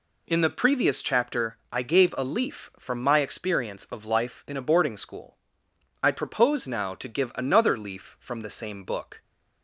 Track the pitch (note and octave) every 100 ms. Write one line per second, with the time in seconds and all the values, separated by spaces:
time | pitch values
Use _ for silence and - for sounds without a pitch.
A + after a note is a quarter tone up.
0 | _ _ _ E3+ D#3+ - B3+ C4+ F3+ B2+
1 | - B2+ B2 B2 A2+ - _ B2 B2 F3
2 | F3+ - C3 F#3 C4 - - _ - A#2+
3 | C3 D3+ C#3 - F#3 E3 A2+ G2 - A2+
4 | G#2+ A2+ B2 - - C#3+ B2 E3+ D3+ G#2
5 | - - - _ _ _ _ _ _ _
6 | C#3+ C#3 C3+ - C#4+ D4 C3+ A#2 G2 F#2+
7 | B2 A2+ B2 - B2+ F#3+ G#3 A#2+ G#2 F#2+
8 | - - - A#2 G#2+ - G#2+ G2+ F#2 F#2+
9 | - - _ _ _ _